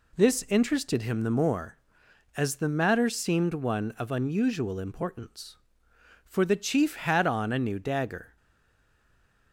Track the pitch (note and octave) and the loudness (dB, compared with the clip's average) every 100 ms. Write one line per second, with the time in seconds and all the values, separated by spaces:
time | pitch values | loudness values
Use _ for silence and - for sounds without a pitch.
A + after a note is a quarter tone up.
0 | _ - A3+ B3+ - G#3 A#3+ C#4+ - B2 | _ 4 4 4 0 2 4 0 0 -2
1 | A2+ A2+ A2+ A#2+ D#3+ G2+ D#2+ - _ _ | 0 -2 0 2 2 0 -6 -18 _ _
2 | _ _ _ - C#3+ C#3 D#3 D3+ F3 A3+ | _ _ _ -4 -4 -2 -2 0 2 2
3 | A#3+ - - E3+ F3 D#3+ B2+ G#2+ G#2+ - | 2 0 0 0 0 0 -2 0 -2 -6
4 | A#2 C3 C3+ F3 B3+ F#3+ G#2+ F#2+ F#2+ A#2+ | -4 -2 0 0 0 0 -4 -4 -8 -6
5 | E3+ - - - - - _ _ _ _ | -8 -8 -16 -16 -20 -20 _ _ _ _
6 | - - _ - F#3 G3+ - C4+ D4+ - | -20 -20 _ -2 2 0 2 2 2 0
7 | - E3 F3+ A2+ G#2+ B2+ A#2+ G2 C3+ C#3 | 0 2 2 0 0 0 0 -2 -2 -2
8 | B2+ F2+ - _ _ _ _ _ _ _ | -2 -8 -14 _ _ _ _ _ _ _
9 | _ _ _ _ _ | _ _ _ _ _